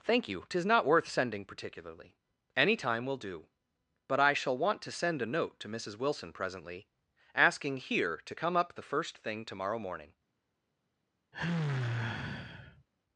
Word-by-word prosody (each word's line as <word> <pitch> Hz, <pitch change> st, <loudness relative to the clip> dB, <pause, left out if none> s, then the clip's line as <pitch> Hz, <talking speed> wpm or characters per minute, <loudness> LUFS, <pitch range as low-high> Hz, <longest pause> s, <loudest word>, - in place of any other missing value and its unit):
"Thank 230 Hz, +2 st, +3 dB
you; -, -, -7 dB
'tis 180 Hz, -2 st, -1 dB
not 230 Hz, +3 st, +6 dB
worth 165 Hz, -2 st, +5 dB
sending 105 Hz, -6 st, -1 dB
particularly, 80 Hz, -3 st, -14 dB, 0.4 s
any 220 Hz, +3 st, +6 dB
time 120 Hz, -1 st, -1 dB
will 135 Hz, 0 st, -3 dB
do, 105 Hz, -7 st, -11 dB, 0.6 s
but 135 Hz, 0 st, +1 dB
I 145 Hz, +1 st, +8 dB
shall 135 Hz, -2 st, 0 dB
want 210 Hz, +11 st, +1 dB
to -, -, -9 dB
send 170 Hz, -3 st, -1 dB
a -, -, -3 dB
note -, -, -2 dB
to -, -, -11 dB
Missus 110 Hz, -1 st, -8 dB
Wilson 130 Hz, -, -3 dB
presently, 95 Hz, +1 st, -8 dB, 0.5 s
asking 135 Hz, -2 st, +5 dB
here 130 Hz, -, 0 dB
to -, -, -12 dB
come 170 Hz, +2 st, -1 dB
up 175 Hz, 0 st, +2 dB
the -, -, -14 dB
first -, -, -3 dB
thing 110 Hz, 0 st, -6 dB
tomorrow 95 Hz, +3 st, -4 dB
morning." 90 Hz, -7 st, -10 dB
125 Hz, 150 wpm, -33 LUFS, 100-165 Hz, 0.6 s, I